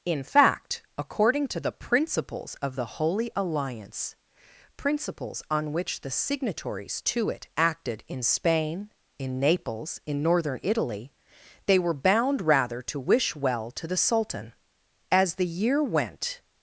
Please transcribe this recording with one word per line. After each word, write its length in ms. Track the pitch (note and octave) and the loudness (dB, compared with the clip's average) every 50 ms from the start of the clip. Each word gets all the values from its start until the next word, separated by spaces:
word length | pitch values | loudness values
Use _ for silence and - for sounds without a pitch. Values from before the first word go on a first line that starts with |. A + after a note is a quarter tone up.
| _ | _
In 180 | F3 E3 C#3+ - | -2 -2 -2 -4
fact, 580 | - - C#4 C4+ E3+ - - _ _ - - _ _ _ | 2 4 6 6 6 4 0 _ _ -10 -10 _ _ _
according 500 | - C#3+ _ - - G#3+ A3+ B3 D4 D4 - | -8 -8 _ 0 2 2 4 4 2 -2 -2
to 100 | - E3+ | -4 -2
the 120 | C#3 B2+ | -2 -4
principles 840 | - _ - - A#3 C4+ D#4 - - D#3+ C3+ - B2+ G2 - - - | -4 _ -2 0 2 2 2 2 -2 -4 -2 -2 -8 -8 -8 -8 -8
of 220 | - - C#3 C3 | -6 -6 -4 -2
the 260 | C3 A#2+ - - - | -4 -6 -6 -4 -2
Holy 300 | D#3 D#3+ F#3 G#3+ A#3+ A#3 - | 0 0 0 0 -4 -4 -4
Alliance, 800 | G3 G3 F3 D#3 D3+ C#3 C3+ B2 A2 G2+ - - - - - - _ _ _ _ _ - - - - - _ _ | -4 -2 0 -2 -2 -2 -2 -6 -8 -10 -12 -10 -8 -8 -8 -10 _ _ _ _ _ -20 -20 -20 -20 -20 _ _
principles 680 | - - C#4 D4+ D4 - - D#3 - C3+ G#2+ G2 - - _ | -4 -2 -2 -2 0 -4 -8 -8 -6 -8 -8 -8 -10 -4 _
on 220 | D#3 D3+ D#3 D3+ D3 | -2 0 0 0 -2
which 280 | E3 F#3 - - - | -2 -2 -4 -8 -8
the 100 | - C3+ | -8 -6
signatories 920 | - - - - C#4+ B3+ C#4 A3 - - - B2+ G#2+ G2 G2+ - - - | -4 -4 -2 -2 -2 -2 -2 -4 -4 -4 -6 -6 -6 -6 -6 -8 -10 -6
to 280 | _ - - A#3+ A3 D#3 | _ -2 -2 0 0 0
it 200 | G2 - - _ _ | -2 -6 -10 _ _
acted 480 | - E3 E3 D#3 _ _ - A2 G#2+ - | 0 0 0 0 _ _ -6 -6 -6 -8
in 160 | _ C3 C3 B2 | _ -6 -4 -2
Spain, 680 | - - - - E3+ E3 D#3+ D#3 D3+ D#3+ F#3 G#3 G#3 _ _ _ _ _ | -2 -2 0 2 2 2 2 0 -2 -4 -6 -8 -10 _ _ _ _ _
in 240 | - C3+ C3 B2+ C3 | -8 -6 -4 -2 2
Naples, 580 | C3+ D3 F3 F3+ _ C3 A2+ A2 C3 - - - _ | 4 4 4 2 _ -6 -6 -6 -6 -8 -10 -10 _
in 180 | - C#3+ C#3+ D3 | -4 -4 0 2
Northern 380 | E3 F3 F3 D3+ D3 C3 - - | 4 2 2 2 0 -4 -2 -2
Italy, 480 | E3+ A3 A#3+ D#3+ A#2+ G#2+ G2+ A#2+ C#3 _ _ _ _ _ - - - - _ _ | 0 0 0 0 -2 -2 -6 -8 -12 _ _ _ _ _ -20 -20 -20 -20 _ _
they 140 | - G3 F#3 | 4 4 4
were 260 | F3 E3+ D#3+ C#3 - | 4 2 -2 2 4
bound 360 | F#3 G3+ A3+ B3 C4+ C#4+ A#3+ | 4 4 4 4 2 0 2
rather 400 | F3 D#3 D3+ C3+ B2 A#2 A#2+ B2 - | 4 6 6 6 6 2 -2 -8 -8
to 160 | - - C#3+ | -6 -6 -4
wish 360 | B2+ D3+ G#3 C4 - - - | 2 4 4 4 4 -2 -4
well 360 | D3+ C3+ C3 B2 A#2 A2 A#2+ | 0 0 0 0 0 -4 -6
to 160 | - - - | -8 -8 -6
the 100 | D#3+ F#3 | -4 -2
Sultan. 560 | F3 - - A#3 A3+ A3 - - G#2 A2 A2+ - _ _ _ _ _ _ _ _ _ _ _ | 0 0 2 2 0 0 -2 -6 -8 -8 -10 -16 _ _ _ _ _ _ _ _ _ _ _
As 240 | F3 F#3+ G3 F3 - | 4 4 4 2 0
the 120 | - F3+ | -2 -2
year 360 | F3 E3 F3 G#3 A#3+ C#4 D4 D4+ | -2 0 0 0 2 2 2 2
went 600 | A#3+ E3 D#3 B2 G2 D#2+ - - - - - _ _ _ _ | 2 2 0 0 0 -6 -8 -8 -8 -8 -10 _ _ _ _